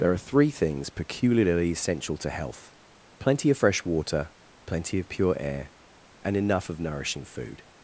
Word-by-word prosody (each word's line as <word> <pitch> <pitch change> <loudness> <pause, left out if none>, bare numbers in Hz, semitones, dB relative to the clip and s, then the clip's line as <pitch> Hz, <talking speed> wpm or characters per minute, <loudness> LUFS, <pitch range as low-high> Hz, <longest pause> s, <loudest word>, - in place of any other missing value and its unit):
There 90 - +5
are 90 - -3
three 145 +2 +6
things 75 - -2
peculiarly 95 -9 +2
essential 85 - -2
to - - -5
health, - - -9 0.4
plenty 140 +2 +3
of 140 - +3
fresh 100 -7 +4
water, 80 -3 -1 0.3
plenty 85 +4 -3
of 90 - -4
pure 95 -1 +2
air, 70 -1 -6 0.5
and 100 0 0
enough 100 -2 +1
of 85 -1 -7
nourishing 75 -4 -4
food. - - -12
90 Hz, 160 wpm, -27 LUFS, 80-110 Hz, 0.5 s, three